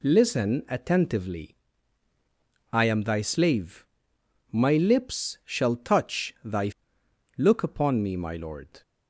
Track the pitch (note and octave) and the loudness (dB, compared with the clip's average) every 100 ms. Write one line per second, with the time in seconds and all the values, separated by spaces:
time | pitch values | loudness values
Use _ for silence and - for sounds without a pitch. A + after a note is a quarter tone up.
0 | C#3 F#3 A#3+ B2+ G2+ C3+ - B2+ - F#3 | 4 4 4 0 0 -2 -4 -8 0 2
1 | E3+ G#2+ F#2 E2+ D#2 _ _ _ _ _ | 2 -2 -4 -10 -12 _ _ _ _ _
2 | _ _ _ _ _ _ _ A2+ A2+ A2 | _ _ _ _ _ _ _ 0 2 2
3 | G#2 G#2+ G#2+ - E3+ A#2+ F2 - _ _ | 0 -2 -2 0 2 0 -4 -16 _ _
4 | _ _ _ _ _ A2 C3 D#3 F#3 B3+ | _ _ _ _ _ 0 2 4 4 2
5 | B3+ - - - - - B2 A#2+ - G3 | 0 -10 -10 -12 -12 -2 -2 -2 2 0
6 | - - - _ A2+ G#2 G2+ - _ _ | 0 -8 -8 _ -6 -4 -4 -6 _ _
7 | _ _ _ - D#3 - D#3 - C#3+ B2 | _ _ _ 0 2 2 -2 -2 0 0
8 | G2+ F#2 E2+ E2 D#2+ D2 - - _ _ | -2 -4 -6 -8 -10 -12 -16 -20 _ _